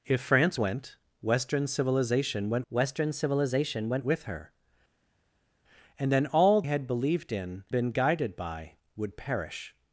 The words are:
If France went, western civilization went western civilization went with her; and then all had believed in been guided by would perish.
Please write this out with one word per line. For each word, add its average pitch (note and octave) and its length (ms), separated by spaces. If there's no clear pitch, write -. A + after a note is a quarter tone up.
If C3 140
France C#3 400
went, G#2+ 400
western B2+ 460
civilization C3 840
went A#2+ 200
western C#3 420
civilization C#3 760
went B2+ 160
with D3+ 180
her; D#2 300
and C3+ 140
then C3+ 140
all F#3+ 340
had C#3+ 260
believed C3 460
in F#2 380
been B2 200
guided C3+ 440
by D#2+ 400
would G#2+ 220
perish. - 560